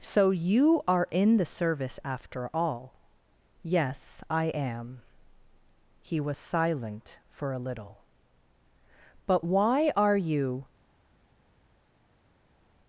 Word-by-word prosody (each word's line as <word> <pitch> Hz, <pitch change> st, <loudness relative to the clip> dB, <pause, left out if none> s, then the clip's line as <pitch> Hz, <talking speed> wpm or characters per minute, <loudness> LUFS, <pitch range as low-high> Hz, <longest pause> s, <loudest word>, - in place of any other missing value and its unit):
So 195 Hz, -2 st, +4 dB
you 225 Hz, -, +4 dB
are 180 Hz, -1 st, +3 dB
in 205 Hz, +7 st, +5 dB
the 185 Hz, -, +2 dB
service 155 Hz, -6 st, -3 dB
after 130 Hz, -2 st, -7 dB
all?" 140 Hz, -7 st, -3 dB, 0.7 s
"Yes, 150 Hz, -7 st, -2 dB
I 160 Hz, 0 st, +1 dB
am." 125 Hz, -5 st, -5 dB, 1.0 s
He 160 Hz, -3 st, -3 dB
was 145 Hz, -1 st, -4 dB
silent 140 Hz, -11 st, -3 dB
for 140 Hz, -2 st, -6 dB
a 130 Hz, -, -4 dB
little." 115 Hz, -5 st, -10 dB, 1.2 s
But 180 Hz, -3 st, +2 dB
why 230 Hz, -, +3 dB
are 205 Hz, 0 st, +5 dB
you 140 Hz, -7 st, -1 dB
160 Hz, 100 wpm, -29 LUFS, 130-185 Hz, 1.2 s, in